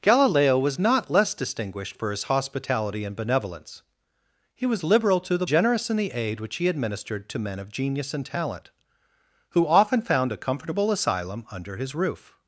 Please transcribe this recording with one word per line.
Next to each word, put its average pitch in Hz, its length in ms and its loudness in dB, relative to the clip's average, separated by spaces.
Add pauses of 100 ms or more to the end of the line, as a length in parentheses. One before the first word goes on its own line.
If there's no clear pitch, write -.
Galileo 175 560 6
was 135 220 0
not 220 320 0
less 208 240 4
distinguished 101 600 -6
for 110 140 -4
his 104 140 -4
hospitality 117 800 -2
and 101 120 -6
benevolence; 110 680 -4 (720)
he - 100 -6
was 233 180 0
liberal 196 360 4
to 180 180 -2
the 175 100 0
generous 208 420 2
in 226 60 0
the 214 160 -2
aid 110 300 -4
which 110 160 -8
he 175 100 -2
administered 110 640 -4
to 127 100 -6
men 98 220 -4
of 101 100 -12
genius 139 420 -4
and 139 140 -6
talent, 131 440 -6 (800)
who 170 140 4
often 202 360 4
found 131 320 0
a 101 40 -6
comfortable 190 540 -2
asylum 101 580 -2
under 95 280 -8
his 131 180 -6
roof. 165 400 -6 (120)